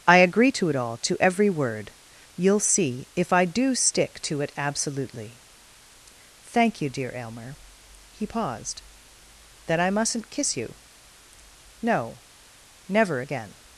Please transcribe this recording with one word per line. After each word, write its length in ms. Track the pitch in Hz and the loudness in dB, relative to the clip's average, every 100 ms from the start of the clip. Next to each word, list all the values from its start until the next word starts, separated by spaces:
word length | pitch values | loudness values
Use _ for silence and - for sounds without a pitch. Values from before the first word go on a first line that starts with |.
| - | 8
'I 100 | 180 | 8
agree 340 | 180 196 262 | 8 6 2
to 160 | - 175 | 2 0
it 60 | |
all, 220 | 135 120 117 | 0 -4 -6
to 200 | - 180 | -4 2
every 300 | 185 180 208 | 2 4 2
word. 440 | 165 127 107 104 - - - - | 2 -2 -4 -10 -18 -20 -20 -18
You'll 240 | - 185 208 | 0 2 4
see 480 | - - 156 123 - | 2 2 0 -4 -8
if 160 | - 180 | -4 2
I 140 | 180 | 2
do 300 | 185 214 262 | 2 0 0
stick 440 | 247 - - 143 - | 2 0 0 -2 -4
to 180 | - 147 | -6 -4
it 100 | 143 - | -6 -4
absolutely.' 840 | 143 139 151 139 127 127 107 120 - - - - - - - - - - | -6 -4 -6 -6 -8 -10 -16 -18 -20 -20 -20 -20 -20 -20 -20 -20 -20 -20
'Thank 380 | - 233 233 - | -4 0 0 0
you, 80 | 147 | -6
dear 240 | 127 123 | -6 -8
Aylmer.' 420 | 123 117 117 120 147 - - - - - | -8 -12 -14 -16 -18 -20 -20 -20 -20 -20
He 160 | - 214 | -10 -8
paused. 540 | 226 185 113 - - - - - - - - - - - | -6 -6 -6 -10 -14 -18 -20 -20 -20 -20 -20 -20 -16 -2
'Then 120 | 165 | 0
I 100 | 180 | 2
mustn't 400 | 202 226 233 - | 0 -2 -4 -8
kiss 280 | - 277 139 | -6 -4 -4
you?' 180 | 110 - - - - - - - - - - - | -8 -12 -20 -20 -20 -20 -20 -20 -20 -20 -20 -6
'No. 380 | 233 185 117 - - - - - - - - | 0 0 -2 -12 -20 -20 -20 -20 -20 -20 -2
Never 340 | 202 208 131 | 2 2 0
again.' 360 | 127 139 104 - - | -4 -8 -10 -18 -20